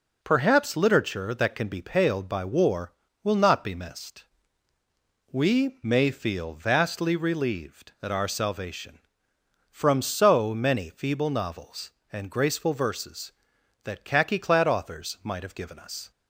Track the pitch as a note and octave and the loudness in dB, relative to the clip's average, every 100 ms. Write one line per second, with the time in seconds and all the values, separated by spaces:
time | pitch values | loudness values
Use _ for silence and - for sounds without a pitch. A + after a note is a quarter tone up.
0 | _ _ - D3+ E3 C#4 - D#3 G#3 F#3 | _ _ 0 2 4 4 2 0 4 4
1 | - G#2 F#2+ A#2+ A2+ - G#2+ F#2+ - F3+ | 2 -6 -6 0 -2 0 -6 -6 -2 2
2 | F3 G2 F#2+ G2 F#2 C#3+ E3+ F2 F2 _ | 2 0 -4 -6 -2 2 2 0 -8 _
3 | _ _ G3+ G#3 G3+ D3+ - F2 F2 - | _ _ -2 4 4 4 0 -8 -10 -12
4 | - - _ _ _ _ _ _ _ _ | -16 -20 _ _ _ _ _ _ _ _
5 | _ _ _ C3 D#3+ B3 C4+ - A2+ A#2+ | _ _ _ 0 2 2 0 -4 2 4
6 | C#3 - A2+ F#2+ E2 D#2 A2 C#3 E3+ - | 4 0 -4 -4 -6 -6 0 2 2 -2
7 | E3 E3+ E3 E3 C3 F#2+ D2+ _ - _ | -2 -2 -2 -2 -2 -2 -8 _ -20 _
8 | G#2 G2 G2 - G#2+ G2+ F2+ - - - | -4 -2 -2 -2 -2 -2 -8 -10 -16 -20
9 | _ _ _ _ _ _ _ - D3+ C3+ | _ _ _ _ _ _ _ 0 2 2
10 | - - G#3 C#3+ G#2+ A2 C3 B2 E2 _ | 0 4 6 6 2 0 0 0 -4 _
11 | C3+ C#3+ D3 C3 F2+ D#2+ D2 - - _ | -4 -2 -2 -2 -4 -8 -14 -16 -16 _
12 | _ G#2 G2 A#2+ D3 - E3 C3+ B2 - | _ -10 -6 -2 0 0 -4 -2 -2 -2
13 | - - - _ _ _ _ _ - G2 | -12 -12 -16 _ _ _ _ _ -10 -10
14 | - C#3+ D#3+ G3+ - E3 E3 A2 - D#2+ | 0 0 2 -2 2 2 4 0 -4 -12
15 | - - G#2+ F#2 F#2 - F2 - - - | -12 -10 -8 -8 -10 -12 -12 -14 -14 -14
16 | - _ | -14 _